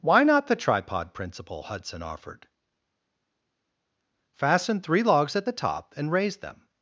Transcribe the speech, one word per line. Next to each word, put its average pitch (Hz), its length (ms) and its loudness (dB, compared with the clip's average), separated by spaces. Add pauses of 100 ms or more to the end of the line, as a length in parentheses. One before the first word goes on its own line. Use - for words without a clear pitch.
"Why 185 220 6
not 294 240 4
the 233 80 2
tripod 95 580 -2
principle?" 87 480 -10
Hudson 85 400 -12
offered. - 460 -12 (1900)
"Fasten 180 480 0
three 185 240 2
logs 147 320 4
at 196 100 -2
the 247 80 -2
top 82 460 -6
and 151 160 -2
raise 196 240 -2
them." - 320 -16 (120)